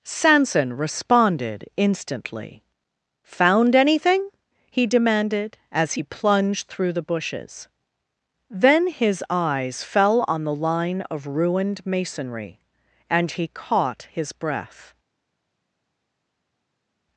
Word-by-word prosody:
Sanson 275 - +3
responded 155 - +1
instantly 190 - -4 0.6
"Found 215 +8 +3
anything?" 315 +8 +4 0.4
he 250 -2 0
demanded, 215 -2 +1
as 160 0 0
he - - -4
plunged 200 +3 0
through 180 -2 -3
the 175 - -3
bushes. 165 0 -7 0.8
Then 275 - +5
his 225 - -1
eyes 140 -8 -2
fell 210 +4 +3
on 160 -1 -2
the 150 -1 -3
line 170 +4 -2
of 150 -2 -8
ruined 180 +7 -1
masonry 140 - -6 0.5
and 170 0 +1
he 170 -2 -5
caught - - -3
his - - -6
breath. - - -8
185 Hz, 100 wpm, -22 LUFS, 155-225 Hz, 0.8 s, Then